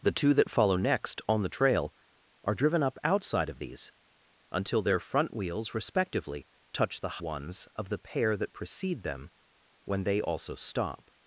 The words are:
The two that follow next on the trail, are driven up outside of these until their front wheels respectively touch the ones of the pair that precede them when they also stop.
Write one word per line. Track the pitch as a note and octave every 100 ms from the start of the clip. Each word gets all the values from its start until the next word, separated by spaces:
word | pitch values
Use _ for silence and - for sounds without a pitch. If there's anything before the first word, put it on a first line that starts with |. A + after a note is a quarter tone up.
The | G2+
two | - C#3+
that | C#3 -
follow | - G#2 F#2
next | A#2 C3+ - - -
on | A2
the | F#2+
trail, | - C3+ G2 D2 _ _ _ _ _
are | -
driven | G#2 D3 D#3+
up | C#3 -
outside | D#3+ G3 - G2 D2+
of | C2+
these | C2+ C2 - _ _ _ _ _ _
until | F2+ G2 A#2
their | G2+ F#2
front | - C#3 E3 A#2
wheels | F#2 F2 A2+
respectively | - - F#3 F#3 G2+ - D2 - _ _
touch | - A2 -
the | F#2 -
ones | E2+ D2+ D2 F2+ - -
of | F#2+
the | G2+
pair | - C#3+ A2+ G2+
that | G#2
precede | - F2 - F#3+ D3
them | E2+ C2+ C#2+ _ _ _ _ _
when | - G2
they | G2 G2+
also | - D#2+ - C#2
stop. | - - F#2 - _ _